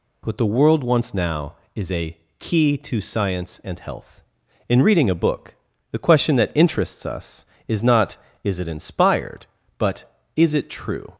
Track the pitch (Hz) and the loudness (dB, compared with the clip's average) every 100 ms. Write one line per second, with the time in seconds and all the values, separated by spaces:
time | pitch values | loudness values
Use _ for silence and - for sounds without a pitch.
0 | _ _ - 104 110 117 151 160 123 123 | _ _ -8 -2 0 4 4 4 2 0
1 | - 95 87 78 73 - _ - 90 87 | 0 -2 -2 -2 -6 -12 _ -10 -4 -4
2 | 80 - _ _ - 170 151 143 - 117 | -4 -8 _ _ -2 0 2 0 -4 -4
3 | - 113 98 90 87 - 98 87 - 58 | -4 -4 -2 -2 -6 -10 -10 -10 -10 -12
4 | - - _ _ _ _ _ 123 175 190 | -16 -20 _ _ _ _ _ 4 6 4
5 | 113 87 101 - - _ _ _ _ 117 | 2 2 0 -2 -12 _ _ _ _ -2
6 | - 156 - 131 104 147 170 - 90 - | 4 4 4 2 2 4 2 2 -4 -6
7 | 73 57 - - _ _ - 110 117 117 | -8 -10 -12 -18 _ _ -4 0 4 4
8 | 101 - _ _ 101 87 82 78 - - | 2 -4 _ _ -4 -4 -4 -6 -8 0
9 | 196 123 50 50 - _ _ _ 104 - | 2 2 -4 -14 -20 _ _ _ -4 -4
10 | - _ _ - 160 147 - - - 78 | -16 _ _ 0 2 2 -4 -10 -6 -6
11 | - | -8